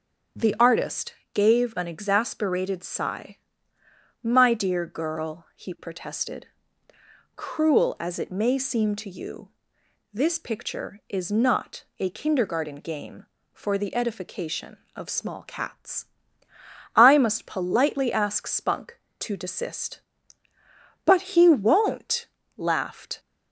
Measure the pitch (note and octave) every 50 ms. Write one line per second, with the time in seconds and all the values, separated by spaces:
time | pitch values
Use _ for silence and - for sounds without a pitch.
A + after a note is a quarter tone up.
0 | _ _ _ _ _ _ _ G#3 A3+ A3 - - A#3 B3+ B3 F3+ - - - -
1 | - - - _ _ _ _ G3+ G3+ G#3+ A#3 A#3+ B3 A3+ A3+ F#3 F3 E3+ E3 D#3+
2 | G3 G3+ G3 G#3 A#3 - - _ G#3+ F#3+ F3+ F3+ F#3 F#3 F#3+ F3 - - - -
3 | D#3+ A2+ G2+ - - - G3+ _ _ _ _ _ _ _ _ _ _ _ _ _
4 | _ _ _ _ - A3+ A#3+ B3+ B3+ B3 A#3+ A3+ G#3 F#3 F3+ F3+ E3+ E3 _ -
5 | D#3+ D#3 D#3 D#3+ D#3+ D#3+ D#3 E3+ _ _ _ _ - F#3+ F3 _ - E3+ E3 -
6 | - D#3 - - - - - - - _ _ _ _ _ _ _ _ _ _ _
7 | _ - - _ _ _ _ - - - - - D#4 D#4+ D4 G#3+ E3+ C3 - _
8 | - F3+ E3+ F3 D#3 - F3+ F#3+ G#3+ A#3+ C4 C4 C4 - - A3+ G#3+ G#3+ G#3 G3+
9 | - G3+ F3+ F#3 - - D2 - - _ _ _ _ _ _ _ _ _ _ _
10 | _ _ - G3+ C#4 E4+ E4+ - _ - A3+ G#3+ - - - - - - G3 G#3
11 | _ _ - F#3+ F3 - G#3 A3 A#3+ C4 G#3 - - - - - _ _ _ _
12 | G3 F#3 _ - - D4+ D#4 C#4 G#3+ - - E3 D#3 D3 C#3+ C#3+ - E3+ D#3+ D3
13 | B2+ - F#2 G2+ - _ _ _ _ _ _ - - G#3 G3+ G3 G3+ - - -
14 | A#3+ A#3+ A3+ - F3 - - - F3 D#3 - - - - - _ _ _ _ -
15 | F3 - - - - G3 D#3+ F#2+ - - - - B2+ - - _ _ - - -
16 | - _ _ _ _ _ _ _ _ _ _ - - - - - - - _ G#3+
17 | A#3 C4 D4 D4 B3 G#3+ - - - - - G3 F3+ F3+ F#3 A3+ C4+ D4+ - C#4
18 | C4+ B3 - G#3+ G#3 G3+ - - - - - - _ F#3 E3 - A3 - - _
19 | _ _ _ _ - - G3+ F3 - F3+ - - - - - - - - - -
20 | _ _ _ _ _ _ - _ _ _ _ _ _ _ _ - - _ _ _
21 | _ - F#4+ F4+ - - - E4+ F4 F4 D4+ A3 F#3+ G#3+ D4 G4+ A4+ - - -
22 | - - - - - _ _ _ _ _ _ - E3 E3+ E3 C#3+ C3+ - - -
23 | - _ - - _ _ _ _ _ _